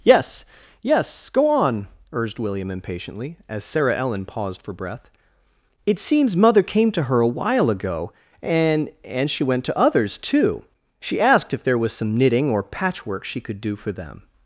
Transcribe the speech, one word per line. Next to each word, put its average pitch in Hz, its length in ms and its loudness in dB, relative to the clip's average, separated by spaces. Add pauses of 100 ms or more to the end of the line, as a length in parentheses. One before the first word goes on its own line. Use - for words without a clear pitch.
"Yes, - 420 4 (360)
yes, - 480 -2
go 285 180 2
on," 139 400 0 (240)
urged 113 280 -6
William 98 320 -4
impatiently, 95 680 -10 (100)
as 107 160 -8
Sarah 139 340 0
Ellen 110 280 -4
paused 98 360 -8
for 101 120 -12
breath. 92 360 -12 (760)
"It 208 140 2
seems 285 360 2
mother 214 280 6
came 220 300 2
to 165 100 -2
her 123 160 2
a 117 80 4
while 160 420 0
ago, 92 420 -4 (300)
and 160 480 0 (140)
and 127 260 -4
she - 140 -4
went 127 220 0
to - 120 -4
others, 143 400 2
too. 139 480 0 (340)
She - 200 -6
asked 233 340 2
if 127 100 -8
there 127 140 2
was 113 160 0
some 110 240 -2
knitting 131 320 4
or 104 140 0
patchwork 95 600 -6
she - 180 -8
could 104 200 -10
do 107 140 -4
for 104 160 -8
them. 78 320 -12 (220)